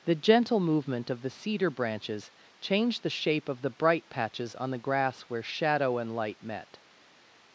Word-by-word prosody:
The 170 - +4
gentle 225 +7 +6
movement 140 -8 0
of 125 -2 -5
the 130 - -4
cedar 205 - -1
branches 110 -5 -5 0.3
changed 225 +4 +1
the 165 - 0
shape 155 -1 0
of 135 -4 -5
the 140 - -1
bright 160 +6 +2
patches 115 -1 -5
on 130 +2 -5
the 130 - -4
grass 135 0 0
where 115 -2 -6
shadow 145 -6 +1
and 115 -1 -5
light 110 -2 -4
met. - - -11
135 Hz, 175 wpm, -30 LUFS, 120-165 Hz, 0.3 s, gentle